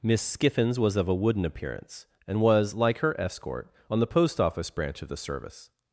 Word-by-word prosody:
Miss 115 Hz, -1 st, +3 dB
Skiffins 125 Hz, -4 st, +1 dB
was 105 Hz, -3 st, +2 dB
of 100 Hz, -3 st, +1 dB
a 95 Hz, -, +2 dB
wooden 100 Hz, -1 st, +1 dB
appearance, 80 Hz, -, -9 dB, 0.2 s
and 105 Hz, +3 st, -2 dB
was, 105 Hz, -2 st, +5 dB
like 115 Hz, +5 st, +2 dB
her 155 Hz, -5 st, 0 dB
escort, 90 Hz, -2 st, -7 dB, 0.2 s
on 110 Hz, -, +1 dB
the 115 Hz, -, +3 dB
post 170 Hz, +2 st, +2 dB
office -, -, 0 dB
branch -, -, -6 dB
of -, -, -11 dB
the -, -, -8 dB
service. 70 Hz, -2 st, -10 dB
110 Hz, 205 wpm, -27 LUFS, 100-115 Hz, 0.2 s, was